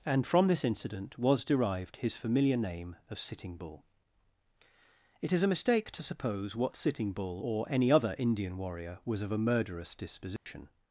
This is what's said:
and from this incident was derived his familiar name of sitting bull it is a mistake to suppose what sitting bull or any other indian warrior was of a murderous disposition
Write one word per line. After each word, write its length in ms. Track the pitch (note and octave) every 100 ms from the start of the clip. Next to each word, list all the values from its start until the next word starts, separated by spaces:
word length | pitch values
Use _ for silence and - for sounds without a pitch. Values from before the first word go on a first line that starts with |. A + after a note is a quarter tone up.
and 200 | - C3+
from 220 | B2 F3 F#3
this 180 | F3+
incident 540 | B2 G#2+ G2 F#2+ G2 -
was 260 | A#2+ C#3
derived 520 | - C#3 A2 F#2 F#2 -
his 200 | A#2+ -
familiar 400 | A2+ B2 C#3 B2
name 380 | G2+ E2+ F2 E2+ _
of 100 | G#2+
sitting 360 | - - F#2
bull 280 | E2+ E2 D#2 _ _ _ _ _ _ _ _ _ _ _ _ _ _
it 100 | D3+
is 120 | F3
a 40 | G3
mistake 440 | F3+ - A#3 G#3+
to 120 | -
suppose 520 | - - B2 G2+ G2+
what 200 | A2+ B2+
sitting 360 | - D#3 C3+ G#2
bull 320 | F#2+ F#2+ F2+
or 240 | A#2+ G#2+ -
any 220 | C3 B2
other 240 | D3+ A2 -
indian 400 | A#2+ G#2+ F#2+ F#2
warrior 400 | F#2 E2+ E2+ F2+
was 180 | - G#2+
of 80 | G2+
a 80 | G#2+
murderous 560 | A2+ A#2+ G#2 F2 E2
disposition 760 | - F2+ - F#2+ G2+ - - C#2 _ _